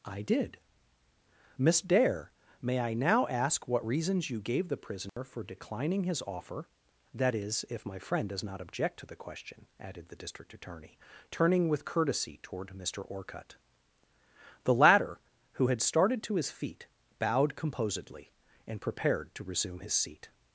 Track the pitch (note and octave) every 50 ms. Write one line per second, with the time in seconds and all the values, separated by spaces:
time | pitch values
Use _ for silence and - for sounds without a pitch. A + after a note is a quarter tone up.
0 | - G2+ G2 G2+ G#2 - A3 C#4+ A#3 - - - _ _ _ _ _ _ _ _
1 | _ _ _ _ _ _ _ _ _ _ - - C3 D#3 E3+ - - E3+ F3 G#3+
2 | B3+ D3 F#2+ D#2+ D2+ - _ _ _ _ - _ - B2 B2+ B2+ A#2+ A#2 A2+ A#2
3 | B2+ D#3+ G3+ B3 B3+ - C3+ A#2+ B2 D3+ - - - - B2 A#2+ - A2+ B2+ D#3
4 | D#3+ F3+ G3 F#3 D#3+ - B2+ G#2+ G#2 - A#2 D3+ F#3 E3+ C#3 - - - G#2 F#2+
5 | - G2+ _ A#2+ C3 - - B2 G2+ G2 F#2+ - - - G#2+ G#2+ C#3 D#3+ F#3 G3+
6 | F3+ F3+ E3+ - - G2+ F#2 F2+ - - F2 A#2+ F3 _ _ _ _ _ _ _
7 | _ _ - A#2 C3 B2+ A#2 G#2+ G2+ G#2 G#2+ - - - A#2+ A2 - G2 G2 F#2+
8 | - - F3+ E3 A2+ F#2+ G2 F#2 - G2 G2 F#2 F#2 E2 - - C#3+ F3 - -
9 | - D#2+ - _ - - D#2+ - - - - - - _ _ - - G2 - F2+
10 | E2 - - - - F2 - - - _ - G2+ - - F2 D#2+ D2+ - _ _
11 | - - - - - _ - - E3 E3+ F#3 F3+ F3 D#3+ D3+ C#3+ - - - E3+
12 | D#3+ D3 B2 - - - D2 - - - - F#2 F#2+ F#2 F#2 G2 F2+ - - G2+
13 | F#2+ - G2 G2 F#2+ - - F2 - - - _ _ _ _ _ _ _ _ _
14 | _ _ _ _ _ _ _ - - - - _ _ - B2 A#2 C#3+ E3 G3 G3+
15 | G#2 D2 E2+ - _ _ _ _ _ _ _ - G#2+ B2 B2+ A2+ - - - D#3+
16 | F3+ G#3+ B3+ A3+ - - G#3+ F3+ C#3+ - - - D3+ - - _ - _ _ _
17 | _ _ _ _ A2+ G#2+ A2+ C3 C#3+ D3+ - - - D#3 - - A2+ G#2 G2 F#2
18 | D#2 - D2 C#2+ D2+ _ _ _ _ _ _ _ _ - A2+ G#2 - A#2 - -
19 | - D3+ A2+ E2 D2+ D#2+ _ - G2 F2+ F2+ - - F#2+ F2 F2 - - - -
20 | - - D2+ _ - - _ _ _ _